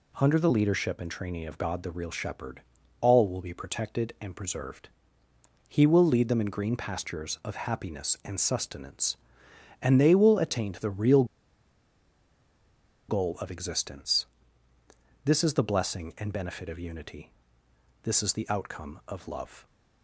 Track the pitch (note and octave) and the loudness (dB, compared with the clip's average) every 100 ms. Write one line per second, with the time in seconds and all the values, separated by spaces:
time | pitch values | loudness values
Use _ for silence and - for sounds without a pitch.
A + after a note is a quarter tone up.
0 | _ - C#3 D#3+ E3+ A#2 G#2 F#2+ - E2+ | _ 0 2 4 4 4 2 0 -4 -6
1 | F2 - F2+ F2 D#2+ - E2+ F2 F2+ F2 | -8 -8 -8 -6 -8 -6 -4 -4 -6 -6
2 | E2+ - E2+ - C2 B1+ _ _ _ _ | -8 -6 -8 -8 -12 -14 _ _ _ _
3 | B2 B2 G2+ F#2 F2 E2+ - - A2 - | 6 6 4 -2 -8 -10 -8 -6 -4 -4
4 | A2+ - G2+ F2 F#2+ D#2+ C2+ - - _ | -6 -8 -12 -8 -8 -8 -10 -14 -20 _
5 | _ _ _ _ _ _ _ - D3 E3+ | _ _ _ _ _ _ _ 4 6 8
6 | F3 B2 A#2 A#2 G#2 G2+ G2+ A#2+ - F#2 | 6 4 4 2 0 -2 -2 -4 -4 -8
7 | - D#2+ D#2 - G#2+ - - A2+ F#2 D2 | -8 -8 -8 -8 -8 -8 -4 -4 -4 -8
8 | - - - G2 - B2 - D2 C2+ - | -6 -6 -6 -4 -2 -2 -4 -10 -14 -6
9 | - - _ _ - - - - B2+ C3+ | -6 -6 _ _ -20 -20 -20 -4 4 6
10 | D3 F#3+ A3 A3 - A#2+ G#2 F2+ G#2+ F#2+ | 8 8 8 6 2 -2 -4 -4 -6 0
11 | A2+ C#3 B2 _ _ _ _ _ _ _ | 6 6 6 _ _ _ _ _ _ _
12 | _ _ _ _ _ _ _ _ _ _ | _ _ _ _ _ _ _ _ _ _
13 | - G#2+ F2+ E2 F2+ F2 F2+ E2 - C#2+ | -4 -2 -2 -4 -10 -8 -8 -6 -8 -12
14 | - - - _ _ _ _ _ _ - | -4 -4 -4 _ _ _ _ _ _ -20
15 | _ _ C3 D#3 D#3+ - G#2 G2 F2+ F#2+ | _ _ 0 2 2 0 0 0 0 -6
16 | E2 - G#2 G2+ F2+ - E2+ E2 E2+ E2 | -10 -8 -6 -4 -6 -8 -10 -8 -10 -10
17 | D2 D2+ - _ _ _ _ _ _ _ | -12 -16 -18 _ _ _ _ _ _ _
18 | - - G2+ - G#2+ G#2 - - D2 D#2 | -4 -2 -2 -4 -2 -4 -4 -12 -12 -14
19 | - F#2+ - C#2 C2 - _ _ _ _ | -12 -12 -10 -10 -10 -16 _ _ _ _